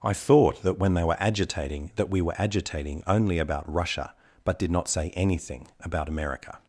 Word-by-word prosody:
I 100 Hz, -, +1 dB
thought 145 Hz, +8 st, +6 dB
that 95 Hz, -1 st, 0 dB
when 95 Hz, -1 st, +3 dB
they 85 Hz, -, +1 dB
were 85 Hz, 0 st, +2 dB
agitating 90 Hz, -7 st, -2 dB
that 105 Hz, -3 st, -1 dB
we 95 Hz, -1 st, +1 dB
were 85 Hz, 0 st, -1 dB
agitating 80 Hz, -7 st, -3 dB
only 95 Hz, -2 st, +3 dB
about 75 Hz, 0 st, -3 dB
Russia 85 Hz, +2 st, -2 dB, 0.3 s
but -, -, 0 dB
did -, -, -1 dB
not 90 Hz, 0 st, 0 dB
say -, -, -1 dB
anything 90 Hz, -3 st, -2 dB
about -, -, -4 dB
America." 75 Hz, -2 st, -6 dB
90 Hz, 190 wpm, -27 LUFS, 80-95 Hz, 0.3 s, thought